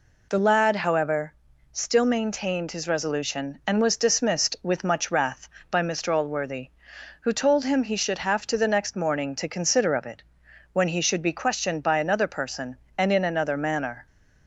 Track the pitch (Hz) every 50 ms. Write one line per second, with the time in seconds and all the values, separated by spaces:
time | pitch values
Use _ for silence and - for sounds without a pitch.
0 | _ _ _ _ _ _ - 196 196 214 214 220 220 220 214 196 170 175 165 160
1 | 156 147 156 151 151 151 _ _ _ _ - _ _ _ - - - - - 233
2 | 240 247 240 226 220 220 208 - 214 190 185 175 170 160 - 170 156 170 165 156
3 | 156 156 147 147 143 - - 139 139 139 143 - _ - 202 208 226 226 220 -
4 | 233 226 - - 247 220 175 151 - - - - - 180 180 175 - 180 170 165
5 | - - 170 156 139 131 131 - - - _ - - _ - 175 170 170 165 -
6 | - 175 165 156 151 147 147 147 143 131 135 131 131 - _ _ _ - - -
7 | - - - _ - 233 220 - - 285 285 294 247 262 277 269 240 208 214 202
8 | - - 196 - - 190 202 214 - - 233 214 220 220 208 208 196 - - 185
9 | 170 156 147 147 143 139 139 - - 156 - 185 175 - - 254 226 170 147 123
10 | - 120 113 - - _ _ _ _ - - - - _ _ 185 185 170 165 175
11 | 160 - 196 175 156 170 156 - - 254 233 - - 190 165 156 139 165 156 156
12 | 151 165 196 208 214 - - - 135 127 - - 131 127 127 - - _ _ -
13 | 185 196 196 190 185 175 165 160 156 147 143 143 147 156 156 151 139 123 120 120
14 | - _ _ _ _ _ _ _ _